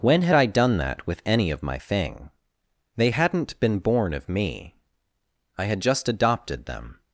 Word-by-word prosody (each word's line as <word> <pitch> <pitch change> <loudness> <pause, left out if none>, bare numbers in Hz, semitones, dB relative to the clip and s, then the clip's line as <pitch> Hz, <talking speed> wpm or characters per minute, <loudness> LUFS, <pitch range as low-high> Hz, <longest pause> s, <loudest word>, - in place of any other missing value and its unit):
When 165 +4 +5
had 170 -2 +5
I 145 -3 +8
done 120 +1 +3
that 65 -5 -4
with 85 -1 -6
any 110 -6 +2
of 75 - -6
my 65 -3 -5
thing? 95 0 -5 0.7
They 115 +1 +3
hadn't 165 +6 0
been 110 -5 +1
born 110 -3 +1
of 70 - -8
me 95 -2 -4 0.8
I 95 - -3
had 105 -1 -2
just 130 +4 +1
adopted 115 - 0
them.... - - -13
110 Hz, 175 wpm, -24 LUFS, 85-125 Hz, 0.8 s, I